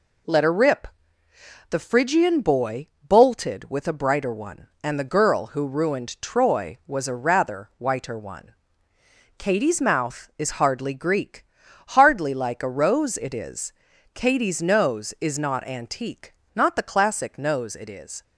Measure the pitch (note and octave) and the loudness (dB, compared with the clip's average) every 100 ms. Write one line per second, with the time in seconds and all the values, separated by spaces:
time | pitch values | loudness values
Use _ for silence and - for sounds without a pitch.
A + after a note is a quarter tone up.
0 | _ _ - D#3+ D#3 F3 C4 - - _ | _ _ 0 2 2 4 4 2 -6 _
1 | _ _ _ _ - - _ E3+ - A#3 | _ _ _ _ -20 -20 _ -6 0 0
2 | C4 D#4+ F4 E4+ F3 C3+ A2+ A#2 D3+ _ | 2 2 2 2 2 0 0 -6 -12 _
3 | C#3+ G#3 C4 A3+ C#3 G2+ - C#3 E3 D3+ | _ 8 8 4 -6 -8 -6 -4 -4 -2
4 | C3+ C#3+ C3 A2 G2+ - - _ D3+ D3 | 0 0 -2 -6 -12 -16 -20 _ -6 -4
5 | C3+ F#3 G#3+ A2 A2 C#3 C#3+ C#3 D#3+ C3+ | 0 2 4 2 -2 -6 -4 -2 -2 -2
6 | A#2+ - - A#3+ B3+ B2 F2 F#2+ - C#3 | -8 -12 -4 0 2 0 -4 -12 -8 -6
7 | C3 B2 C#3+ F#3 D3+ G2 G#2 _ B2 C3 | -6 -4 2 2 0 -6 -14 _ -4 -2
8 | - A2+ G#2 F2 - _ _ _ _ _ | -4 -10 -10 -16 -18 _ _ _ _ _
9 | _ _ _ _ G#3 F#3+ D4 E4+ B3+ D3 | _ _ _ _ -2 0 0 0 0 0
10 | B2 - - - D3+ - D3 B2+ C3+ C3+ | -2 -8 -20 -8 -8 0 0 2 -6 -4
11 | E3+ G3 - - _ _ _ - - C4 | -2 -2 -4 -14 _ _ _ -20 0 8
12 | C#4+ A#3 D3 C3 B2 B2 C3 C3 D#3+ C#4 | 8 6 -4 -2 -4 -2 -4 2 2 2
13 | D4 - A2+ A#2 D2+ B1 - _ _ _ | -2 -4 -6 -8 -8 -10 -14 _ _ _
14 | _ - B3 C4 G#3+ E3+ E3+ G#3+ D#3+ A2 | _ -2 0 0 -2 -2 2 2 2 -2
15 | - - D#3+ C#3 D3 C3 - B2+ A#2 - | -10 -6 -4 -2 -4 -4 -6 -10 -10 -10
16 | A3+ - - _ _ G#3 D4+ - - G3 | -10 -10 -20 _ _ -2 -2 -2 -2 2
17 | G#3 - A#2+ - C#3+ C#3+ A2+ - G#2+ F#2+ | 2 0 -8 -6 -4 -2 -4 -12 -14 -14
18 | D2 - _ | -16 -18 _